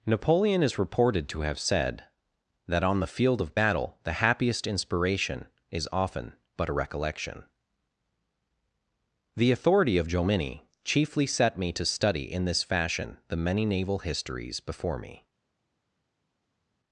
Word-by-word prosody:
Napoleon 170 Hz, -, +3 dB
is 125 Hz, -8 st, 0 dB
reported 100 Hz, -, +2 dB
to 80 Hz, -, -5 dB
have 75 Hz, -1 st, -3 dB
said -, -, 0 dB, 0.6 s
that 85 Hz, +1 st, +1 dB
on 95 Hz, +1 st, +2 dB
the -, -, -4 dB
field 125 Hz, 0 st, +3 dB
of 85 Hz, -5 st, -4 dB
battle 110 Hz, -1 st, +1 dB
the -, -, -3 dB
happiest 120 Hz, 0 st, +3 dB
inspiration 95 Hz, -2 st, -1 dB, 0.2 s
is 80 Hz, -3 st, -3 dB
often 95 Hz, +2 st, -3 dB, 0.2 s
but -, -, -3 dB
a -, -, -1 dB
recollection. 75 Hz, +1 st, -4 dB, 1.9 s
The 120 Hz, +3 st, +4 dB
authority 130 Hz, -, +4 dB
of 85 Hz, -2 st, +1 dB
Jomini 90 Hz, -4 st, 0 dB, 0.2 s
chiefly 150 Hz, -1 st, +2 dB
set 125 Hz, -6 st, +2 dB
me 90 Hz, -3 st, -3 dB
to 90 Hz, -, -4 dB
study 75 Hz, -4 st, +1 dB
in 90 Hz, +1 st, -2 dB
this 85 Hz, -2 st, +2 dB
fashion 85 Hz, -3 st, -2 dB
the -, -, -5 dB
many 90 Hz, +6 st, 0 dB
naval 100 Hz, -1 st, -1 dB
histories 65 Hz, -8 st, -5 dB
before -, -, -5 dB
me. -, -, -16 dB
95 Hz, 135 wpm, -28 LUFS, 85-120 Hz, 1.9 s, The